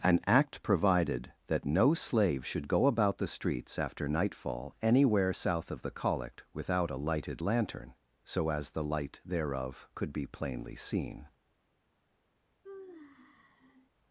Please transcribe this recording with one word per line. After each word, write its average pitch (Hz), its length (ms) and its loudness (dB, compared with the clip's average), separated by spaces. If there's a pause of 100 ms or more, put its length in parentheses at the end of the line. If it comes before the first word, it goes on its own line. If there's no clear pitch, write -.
An 87 220 6
act 123 380 4
provided 85 680 2 (140)
that 78 180 0
no 92 300 4
slave 92 500 2
should 73 240 -6
go 92 200 2
about 110 320 2
the 95 80 -2
streets - 500 -4
after 73 300 -4
nightfall 71 720 -2
anywhere 110 500 4
south 87 440 -2
of 67 80 -6
the 69 100 -4
Collect 67 640 -4
without 87 360 -2
a 67 60 -4
lighted 73 480 -2
lantern 95 540 -2 (280)
"so 78 280 -2
as 76 200 -4
the 78 140 -2
light 76 400 -4
thereof 69 720 -4
could 76 180 -4
be 71 140 -4
plainly 58 500 -6
seen." 67 520 -6 (2750)